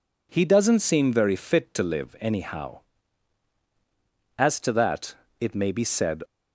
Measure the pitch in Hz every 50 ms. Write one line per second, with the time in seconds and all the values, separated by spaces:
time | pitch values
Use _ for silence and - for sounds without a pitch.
0 | _ _ _ _ _ _ - 165 180 156 196 202 196 220 233 214 - - 170 151
1 | 139 131 117 117 107 101 95 - - - - 165 - _ _ - 98 87 80 73
2 | 67 62 - - - 113 110 95 - - - 80 71 64 60 - _ _ _ _
3 | _ _ _ _ _ _ _ _ _ _ _ _ _ _ _ _ _ _ _ _
4 | _ _ _ _ _ _ _ - 131 147 - - - 131 110 113 117 95 76 -
5 | - - - _ _ _ _ _ 120 110 - 101 98 98 92 113 117 - - -
6 | 101 82 78 80 - _ _ _ _ _